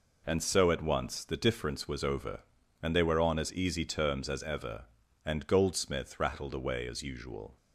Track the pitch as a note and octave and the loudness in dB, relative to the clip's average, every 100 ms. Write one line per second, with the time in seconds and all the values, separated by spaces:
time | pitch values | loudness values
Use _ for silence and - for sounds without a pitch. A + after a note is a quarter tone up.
0 | _ _ - E2 - G2 F2+ D#2+ D#2 C#2+ | _ _ -4 -2 2 6 6 4 2 0
1 | B1+ - - D#2 - - D#2 C#2 - C#2+ | 0 -8 -6 0 0 0 -4 -4 -6 -2
2 | C#2+ C#2 A1 G1+ _ _ _ _ E2 E2+ | -2 -2 -6 -10 _ _ _ _ 0 4
3 | E2 D#2+ E2 D#2 D2+ F2+ F#2 E2+ D#2 - | 4 4 4 2 -2 -2 -2 -2 -4 0
4 | D2+ C2+ C2 C2+ D#2 D2 C2 A1 - _ | 0 0 -4 -6 -4 -6 -6 -10 -14 _
5 | _ _ - D2+ - F#2+ F#2+ - - C#2 | _ _ -4 -4 4 6 6 2 -4 -6
6 | A#1+ - D2+ C#2 C#2 C#2 C2 B1+ B1 A#1 | -6 -4 -4 -2 -6 -4 -2 -2 -4 -8
7 | C#2+ B1 A#1+ G#1 G#1+ - _ | -8 -10 -10 -12 -12 -16 _